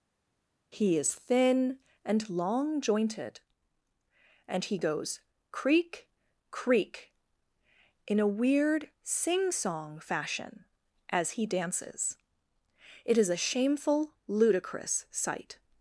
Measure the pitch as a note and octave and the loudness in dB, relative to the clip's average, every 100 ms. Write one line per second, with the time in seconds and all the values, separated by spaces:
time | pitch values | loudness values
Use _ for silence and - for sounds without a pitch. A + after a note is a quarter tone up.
0 | _ _ _ _ _ _ _ - G#3 D#3+ | _ _ _ _ _ _ _ -2 2 2
1 | C#3+ - - B3 B3+ C4 B3+ C4 _ _ | 0 -6 0 4 4 4 0 -4 _ _
2 | - G#3+ G#3+ F3 F3 A#3+ D4+ D4+ C4 G#3+ | 0 0 0 -2 -2 -2 -2 -2 0 2
3 | A3 - A#2 - _ _ _ _ _ _ | 0 -4 -10 -12 _ _ _ _ _ _
4 | _ _ _ _ - F#3 - F#3+ E3 D3+ | _ _ _ _ -6 -4 -2 -2 0 -2
5 | C#3+ - _ _ _ - C4 D#4+ E4+ - | -6 -10 _ _ _ -4 2 2 2 -14
6 | _ _ _ _ _ - - A#3+ - - | _ _ _ _ _ -6 2 2 2 -10
7 | - _ _ _ _ _ _ _ _ _ | -20 _ _ _ _ _ _ _ _ _
8 | - G#3 G#3 G3+ B3 C#4 D4+ D#4 D4+ _ | -2 0 2 2 2 4 2 0 -4 _
9 | - - - F4+ F#4+ E4+ G3 D#3+ D#3 D3+ | -6 -4 0 0 0 -2 -4 -6 -10 -14
10 | - E3 D#3 - - - - _ _ _ | -6 -4 -4 -8 -10 -16 -20 _ _ _
11 | - F#3 E3 - G#3+ F#3 F3 - - - | -2 -2 -2 -2 -2 -2 -2 -6 -8 -8
12 | - - _ _ _ _ _ _ - - | -8 -8 _ _ _ _ _ _ -20 -12
13 | - A3+ F#3+ F3 - B3+ C4+ C#4+ - D4 | 2 4 4 2 -2 0 2 2 2 2
14 | D4+ _ - G#3 A3+ A#2+ - - - - | 0 _ -4 4 4 4 0 -10 -6 -6
15 | - - - - - - _ _ | -6 -6 -6 -6 -12 -20 _ _